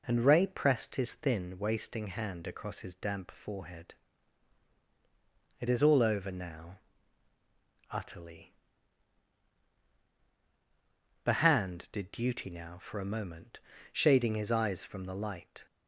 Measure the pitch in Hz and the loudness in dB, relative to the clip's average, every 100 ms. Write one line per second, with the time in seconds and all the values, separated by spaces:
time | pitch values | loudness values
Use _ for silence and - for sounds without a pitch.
0 | - 120 123 160 190 - 143 123 - - | 0 4 6 6 4 2 2 2 -2 -2
1 | 123 - 139 110 90 92 104 113 - 110 | -2 -2 0 0 -2 -2 0 0 -2 -4
2 | 104 95 107 90 87 - 104 - 95 - | -4 -4 -4 -4 -8 -6 -8 -6 -10 -6
3 | 104 98 90 - - 101 85 85 87 - | -4 -4 -8 -12 -8 -8 -8 -12 -14 -20
4 | _ _ _ _ _ _ _ _ _ _ | _ _ _ _ _ _ _ _ _ _
5 | _ _ _ _ _ _ 123 123 151 147 | _ _ _ _ _ _ 0 4 6 6
6 | 113 104 92 92 87 80 82 98 _ _ | 6 2 -2 -6 -6 -8 -14 -16 _ _
7 | _ _ _ _ _ _ _ _ _ 104 | _ _ _ _ _ _ _ _ _ -6
8 | - 92 85 85 - _ _ _ _ _ | -6 -12 -14 -14 -20 _ _ _ _ _
9 | _ _ _ _ _ _ _ _ _ _ | _ _ _ _ _ _ _ _ _ _
10 | _ _ _ _ _ _ _ _ _ _ | _ _ _ _ _ _ _ _ _ _
11 | _ _ - 110 160 135 95 87 - 104 | _ _ 0 4 6 4 2 -4 -6 -6
12 | 95 - 120 120 98 85 85 87 - 104 | -6 -2 -2 -2 -8 -8 -10 -12 -8 -6
13 | 98 110 95 82 - - - - - - | -2 -4 -4 -8 -14 -20 -20 -20 -12 2
14 | 156 135 113 107 104 113 110 92 - 98 | 6 6 4 0 2 2 2 -2 -6 -8
15 | 92 95 107 90 - - - _ | -6 -4 -4 -6 -12 -20 -20 _